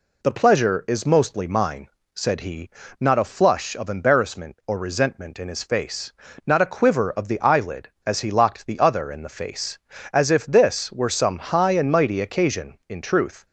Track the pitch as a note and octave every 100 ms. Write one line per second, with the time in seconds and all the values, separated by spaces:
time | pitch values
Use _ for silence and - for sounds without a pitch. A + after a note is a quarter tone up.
0 | _ _ - - A#3 F3 A2+ F#2 - A#2+
1 | C#3+ D#3+ C3 G#2 F2+ G#2 F#2 C#2+ C#2 _
2 | _ - - F#2 F#2 E2 E2+ - - -
3 | C3+ B2 G#2 - F#3 F#2+ - - A2 G2
4 | G2+ C#3 G#2 - D#2+ - - G2 F#2 F2+
5 | C3+ - E2+ D#2+ F2+ E2+ - A2+ D2+ -
6 | - _ - - - D#3 F3+ - B3 D#3
7 | F#2+ - G#2 A2 B2+ D#3 F2+ C2+ - _
8 | - - A2+ G#2 A#2 - - - D#3+ G#2+
9 | C#2+ D2 D#2 - - - - - _ -
10 | - C#3 C#3+ D#3+ - F#3+ C#3+ - - B2
11 | A#2+ - A2 F2+ - E3 F#3+ F#3 C#3 E3
12 | - G2 G2+ - F3 F#2 C#2+ C#2+ _ F#2
13 | - F#3 F2+ - _